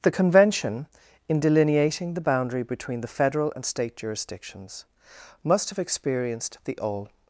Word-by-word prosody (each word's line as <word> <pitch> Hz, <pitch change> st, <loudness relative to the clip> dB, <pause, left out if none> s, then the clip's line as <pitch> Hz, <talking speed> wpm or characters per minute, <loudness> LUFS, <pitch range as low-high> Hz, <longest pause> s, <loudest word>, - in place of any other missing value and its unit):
The -, -, +5 dB
convention, 190 Hz, -, +4 dB, 0.4 s
in 155 Hz, -2 st, +1 dB
delineating 155 Hz, +2 st, +3 dB
the 180 Hz, -, -5 dB
boundary 130 Hz, -4 st, 0 dB
between 120 Hz, 0 st, -7 dB
the 120 Hz, -, -10 dB
federal 150 Hz, +2 st, +1 dB
and 130 Hz, -2 st, -9 dB
State 120 Hz, 0 st, -3 dB
jurisdictions, 110 Hz, -2 st, -9 dB, 0.6 s
must 185 Hz, +6 st, +2 dB
have 200 Hz, -2 st, -8 dB
experienced 125 Hz, -9 st, -3 dB
the -, -, -6 dB
all. 105 Hz, -1 st, -5 dB
140 Hz, 140 wpm, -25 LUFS, 120-160 Hz, 0.6 s, The